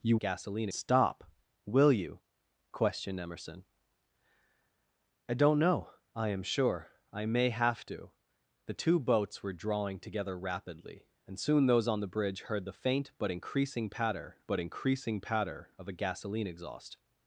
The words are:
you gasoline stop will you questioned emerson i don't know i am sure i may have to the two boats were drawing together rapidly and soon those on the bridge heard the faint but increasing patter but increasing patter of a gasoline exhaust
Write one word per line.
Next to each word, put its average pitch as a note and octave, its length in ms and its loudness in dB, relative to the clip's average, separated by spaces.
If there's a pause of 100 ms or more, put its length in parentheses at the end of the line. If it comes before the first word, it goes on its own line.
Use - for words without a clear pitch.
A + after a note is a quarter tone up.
you A2+ 160 4
gasoline G2+ 580 -2
stop - 520 2 (420)
will C3+ 260 6
you F2 280 0 (520)
questioned G2 480 0
emerson E2+ 440 -10 (1600)
i A#2+ 60 -2
don't D3 240 6
know D3+ 320 2 (240)
i A2+ 140 -2
am F#2+ 140 -2
sure G2 460 0 (240)
i G#2+ 140 -6
may B2 240 2
have A#2 360 0
to F2 260 -12 (540)
the - 80 -6
two E3 260 2
boats A2+ 420 0
were G2 100 -4
drawing G2+ 460 -2
together F#2+ 400 -6
rapidly F2+ 680 -8 (200)
and F#2+ 140 -12
soon D3 260 4
those A#2+ 220 6
on G#2+ 120 2
the G2+ 80 -2
bridge G2 340 -2
heard G#2 220 -4
the F#2+ 80 -8
faint C3+ 460 -2
but G2+ 140 -2
increasing A#2 580 -2
patter F#2+ 560 -4
but F#2+ 140 0
increasing A2 600 -2
patter G2 580 -4
of F2+ 80 -12
a G2 60 -8
gasoline G2+ 540 -4
exhaust E2+ 500 -10 (300)